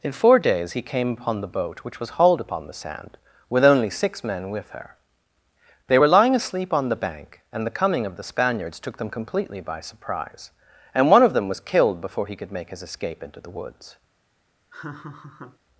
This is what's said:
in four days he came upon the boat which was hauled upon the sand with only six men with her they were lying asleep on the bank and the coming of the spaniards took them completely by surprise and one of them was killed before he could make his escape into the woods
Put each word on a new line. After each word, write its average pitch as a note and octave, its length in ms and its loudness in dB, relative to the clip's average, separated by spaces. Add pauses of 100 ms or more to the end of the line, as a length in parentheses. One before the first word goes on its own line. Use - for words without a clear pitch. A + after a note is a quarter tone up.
in C#3+ 80 -6
four A#3 280 6
days F2 320 0
he B2 100 -6
came B2 300 -2
upon A2+ 300 -4
the F#2+ 120 -10
boat F2 260 -6
which - 200 -12
was A#2 120 -8
hauled F3 300 4
upon D#2+ 240 -8
the D#2 80 -16
sand - 440 -12 (340)
with B2+ 120 4
only C3+ 280 6
six - 320 -4
men F#2+ 260 -6
with G2+ 220 -8
her - 240 -16 (920)
they C3 120 6
were C#3 120 8
lying G#3+ 280 6
asleep F#3 360 -4
on C#3 180 0
the A#2 60 0
bank D#2+ 460 -10 (100)
and A2+ 140 -6
the - 120 -6
coming F3+ 280 0
of F#2 100 -8
the F#2+ 80 -14
spaniards A2+ 560 -2
took - 200 -10
them A2 100 -6
completely A2 520 -6
by D#2+ 200 -10
surprise - 720 -12 (420)
and C3+ 160 4
one A3+ 140 10
of G3+ 100 4
them G#2 160 0
was F#2+ 100 -4
killed A#2 400 2
before G2 280 -6
he G#2 80 -10
could F#2+ 160 -12
make F2+ 180 -8
his F#2 140 -12
escape E2+ 400 -10
into D2 180 -16
the E2+ 100 -16
woods E2+ 460 -14 (1800)